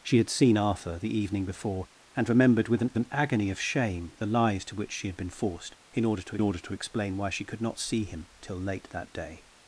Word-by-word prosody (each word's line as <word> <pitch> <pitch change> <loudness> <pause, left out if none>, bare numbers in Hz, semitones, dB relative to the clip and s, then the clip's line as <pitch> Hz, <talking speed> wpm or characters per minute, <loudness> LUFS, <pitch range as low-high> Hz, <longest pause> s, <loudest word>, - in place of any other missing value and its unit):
She 125 - +5
had 115 - +4
seen 120 -6 +6
Arthur 90 -5 0
the 110 +4 -3
evening 100 -2 -1
before, 95 0 -5 0.3
and 115 -4 +1
remembered 120 -1 +7
with 120 +1 +2
an 120 +2 +1
an 115 +2 +1
agony 130 -9 +2
of 95 - -5
shame 95 - 0
the 110 - -3
lies 110 -3 +3
to - - -9
which 105 +1 -6
she - - -4
had 95 -3 -6
been 90 -1 -7
forced 90 -2 -5 0.2
in 115 - +1
order 105 -4 +1
to 105 - -9
order 100 -4 +1
to 100 - -9
explain 100 -1 -3
why 100 -1 -2
she - - -3
could 110 0 -10
not 115 -1 -3
see 115 -2 0
him 85 -5 -11
till - - -9
late 95 0 -5
that - - -9
day. - - -10
105 Hz, 240 wpm, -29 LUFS, 95-115 Hz, 0.3 s, remembered